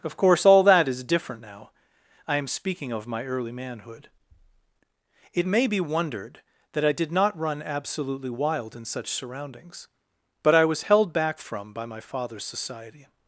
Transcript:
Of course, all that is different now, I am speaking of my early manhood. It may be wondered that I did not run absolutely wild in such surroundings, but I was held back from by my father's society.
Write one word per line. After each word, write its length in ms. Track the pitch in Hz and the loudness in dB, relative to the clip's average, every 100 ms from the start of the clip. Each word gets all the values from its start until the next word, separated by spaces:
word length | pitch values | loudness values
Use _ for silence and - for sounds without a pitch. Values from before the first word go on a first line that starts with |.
Of 140 | 156 - | -8 2
course, 280 | 190 175 | 4 8
all 180 | 196 196 | 8 8
that 240 | 190 180 143 | 10 6 4
is 160 | 127 | -4
different 400 | 127 170 - 117 | -2 -2 -2 -12
now, 300 | 110 101 - _ _ _ _ _ - | -14 -18 -20 _ _ _ _ _ -4
I 100 | 147 | -4
am 100 | 135 | -4
speaking 460 | - 190 180 131 | -6 -6 -6 -6
of 140 | 113 113 | -6 -6
my 180 | 113 | -8
early 260 | 131 127 117 | -6 -6 -6
manhood. 580 | 123 127 117 110 117 - _ _ _ _ _ _ _ _ _ _ _ _ | -10 -12 -12 -14 -18 -20 _ _ _ _ _ _ _ _ _ _ _ _
It 120 | 175 | -4
may 220 | 175 208 262 | 0 0 0
be 140 | 196 | -2
wondered 600 | 156 156 170 110 110 156 _ _ _ | -2 -2 -4 -6 -10 -18 _ _ _
that 120 | 151 | 0
I 80 | 151 | 0
did 180 | 151 156 | 2 0
not 260 | 175 208 180 | 2 0 0
run 240 | 156 147 | -6 -4
absolutely 680 | 151 143 143 - 135 135 131 | -6 -6 -6 -6 -6 -6 -6
wild 460 | 120 147 151 110 | -4 -2 -2 -6
in 100 | 120 | -12
such 240 | 117 127 113 | -10 -10 -8
surroundings, 800 | - 127 131 143 120 170 - - _ _ _ _ _ | -10 -10 -12 -12 -14 -20 -20 -20 _ _ _ _ _
but 140 | 151 | 4
I 80 | 160 | 6
was 200 | 160 156 | 4 0
held 280 | - 208 202 | 4 4 4
back 280 | 160 156 156 | 0 -2 -4
from 340 | - 107 104 | -10 -10 -8
by 120 | 107 | -10
my 140 | 117 110 | -10 -12
father's 460 | - 131 120 110 | -10 -8 -6 -8
society. 640 | - 120 - 117 113 127 135 _ | -12 -10 -12 -12 -16 -20 -20 _